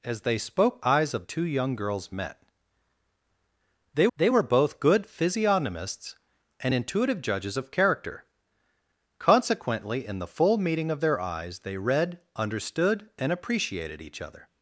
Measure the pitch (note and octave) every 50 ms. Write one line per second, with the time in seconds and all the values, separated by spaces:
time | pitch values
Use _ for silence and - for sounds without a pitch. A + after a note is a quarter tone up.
0 | - A#2+ A#2+ G#2+ - B2 A2+ A2 - - _ - G3+ B3 - - - B2 C3+ D3+
1 | D#3 C#3 B2 G#2 F2+ - - E3 E3+ E3+ C#3+ C3 B2+ C3+ C3 G#2 G2+ G#2 G#2 G2
2 | - - F#2+ F#2+ F#2 - - _ _ _ _ _ _ _ _ _ _ _ _ _
3 | _ _ _ _ _ _ _ _ _ _ _ _ _ _ _ _ _ _ _ C3+
4 | F3 A#3 _ - D#3+ - B3+ A#3 D3+ A#2 B2 B2+ D3 C#3+ - _ - C#3+ F#3 A3
5 | G3 - - - E3 F3+ F#3 A3 G#3+ G#3 G3 F#3 D3 G#2+ F2 D#2+ F2+ - - -
6 | - - - _ _ _ _ _ _ _ _ _ - C3 C3 B2 A#2 - - G3
7 | B3 C4+ B3 F3+ A#2+ A2+ G2+ G2 F#2 G2+ G2 C3 C3+ - - - F#3+ G3 - -
8 | - - D2+ - _ _ _ _ _ _ _ _ _ _ _ _ _ _ _ _
9 | _ _ _ _ - - G3+ B3 - - A3 - - C3 A2+ G#2+ - G#2 A#2 C3+
10 | B2 G#2 G2+ F#2+ F2+ - - - D#3+ F#3+ A3+ G#3+ F#3+ E3 D#3+ D#3+ D#3+ D#3+ D#3 C#3+
11 | D#3+ D#3 D3+ F2+ F#2 F2+ E2+ E2 E2+ F2+ E2+ - - G2 F#2+ F#2+ F#2+ A#2+ C3 D3
12 | E3 F3+ F3 - _ _ _ - A2 G#2 A2 G#2+ - - _ - E3+ G3 G#3+ G#3
13 | - _ _ - C3 C#3+ F3 F3 - - A#3+ G#3+ - - G2+ F2 E2 D#2 D#2 D2+
14 | D2+ D2+ - - D#2+ C#2+ - - - _ _ _